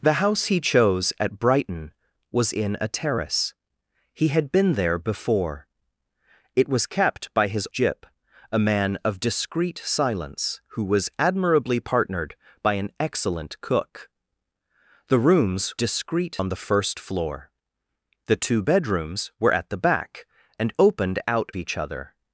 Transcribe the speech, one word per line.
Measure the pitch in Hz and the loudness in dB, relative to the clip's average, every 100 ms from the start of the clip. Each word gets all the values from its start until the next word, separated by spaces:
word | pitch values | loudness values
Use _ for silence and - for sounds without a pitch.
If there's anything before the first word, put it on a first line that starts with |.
The | 147 | 2
house | 147 202 208 | 2 0 0
he | - 185 | 0 0
chose | - 127 110 92 90 - | 4 4 6 4 0 -2
at | 104 104 | -4 0
Brighton | 120 135 - 85 78 _ _ _ _ | 2 2 0 -8 -10 _ _ _ _
was | 120 113 | 0 2
in | - 104 101 | 0 -2 -2
a | 107 | -4
terrace. | - 156 113 78 - - _ _ _ _ _ _ | -4 -2 -2 -2 -4 -4 _ _ _ _ _ _
He | - 156 | -2 2
had | 160 147 | 2 2
been | 185 196 | 2 4
there | 117 87 85 | 2 2 0
before. | 85 101 - 107 85 71 - _ _ _ _ _ _ _ _ | -2 -4 0 0 0 -6 -14 _ _ _ _ _ _ _ _
It | - 131 | 0 2
was | 127 - | 0 0
kept | - 180 - - | 2 0 0 -4
by | - 104 | 0 0
his | 104 - | 0 -4
gyp, | - 113 - - _ _ _ - | 0 0 -2 -14 _ _ _ -4
a | 110 | 0
man | 107 104 98 98 | 2 2 0 -2
of | 110 95 | -4 -2
discreet | 117 - - 165 175 - | -2 -2 -4 -4 -4 -6
silence, | - - 135 101 73 - - - _ | -4 0 0 -2 -6 -6 -6 -6 _
who | - | -6
was | 98 101 - - | 2 2 0 0
admirably | 160 185 180 156 123 120 | 0 2 2 2 2 -2
partnered | - 123 - 92 76 - _ _ | 0 0 0 -4 -6 -10 _ _
by | 107 | -2
an | 101 104 _ | 0 -4 _
excellent | 156 - 104 85 78 - | -4 -2 -4 -4 -8 -14
cook. | - 120 - - - _ _ _ _ _ _ _ _ _ _ | -2 -2 -2 -18 -20 _ _ _ _ _ _ _ _ _ _
The | 131 | 2
rooms | 131 180 101 95 - - | 6 4 4 0 -4 -2
discreet | 120 - - 170 175 - | -2 -2 -4 -4 -4 -4
on | - | -4
the | - | -4
first | - 101 101 - | 0 0 0 -8
floor. | - 95 80 69 - _ _ _ _ _ _ _ - | -6 -4 -4 -6 -14 _ _ _ _ _ _ _ -2
The | 110 | 0
two | - 113 | 2 0
bedrooms | 101 190 131 90 78 95 - _ | 2 0 0 -2 -2 -6 -8 _
were | 110 | 2
at | 87 - | 2 -2
the | 95 | -2
back, | 170 127 - - - _ _ - | 0 0 -4 -18 -20 _ _ -4
and | - - | -4 4
opened | 196 - 95 92 - | 4 4 -2 -2 -2
out | 117 - | -2 -2
each | 92 82 - | -8 -8 -6
other. | 76 71 69 _ _ | -6 -8 -12 _ _